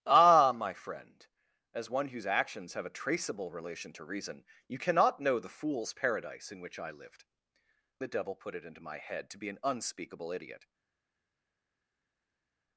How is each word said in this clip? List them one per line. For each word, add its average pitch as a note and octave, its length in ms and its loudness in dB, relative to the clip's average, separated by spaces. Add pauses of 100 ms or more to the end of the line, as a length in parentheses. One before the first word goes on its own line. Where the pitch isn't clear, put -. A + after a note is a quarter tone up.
Ah, D#3 500 10
my G#2 200 -4
friend, - 520 -12 (460)
as A2+ 160 -6
one C3+ 200 -2
whose A#2+ 180 -6
actions G2 460 0
have G2 120 -6
a F2+ 60 -8
traceable A#2 600 -4
relation E2 420 -8
to D#2+ 100 -14
reason, E2 420 -8 (220)
you B2+ 100 -8
cannot F3+ 420 4
know C3+ 200 2
the F#2+ 100 -8
fool's C3+ 460 -4
paradise E2+ 560 -4
in F#2+ 100 -12
which F2 160 -12
I E2 140 -8
lived. C#2+ 340 -20 (760)
"The - 80 -6
devil F#2+ 280 -4
put F#2 200 -10
it E2 80 -8
into E2 160 -16
my D#2 200 -10
head D#2 320 -8
to G#2 60 -16
be G2+ 120 -6
an G2+ 140 -10
unspeakable F#2 680 -6
idiot. D#2 360 -12 (2000)